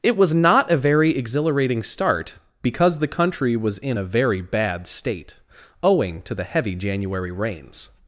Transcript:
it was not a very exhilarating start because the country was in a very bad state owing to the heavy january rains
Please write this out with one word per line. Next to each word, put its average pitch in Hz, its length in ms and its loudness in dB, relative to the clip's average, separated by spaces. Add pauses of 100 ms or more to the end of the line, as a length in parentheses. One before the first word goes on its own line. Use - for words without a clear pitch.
it 226 140 2
was 180 160 4
not 170 380 4
a 165 60 4
very 147 380 4
exhilarating 135 680 0
start - 560 -4 (240)
because 170 340 2
the 147 100 0
country 147 480 0
was 110 220 -2
in 131 220 -4
a 98 80 -4
very 107 360 0
bad 90 460 -4
state - 540 -8 (420)
owing 107 380 2
to - 120 -10
the 95 120 -4
heavy 113 300 -2
january 95 580 -4
rains 90 560 -8 (200)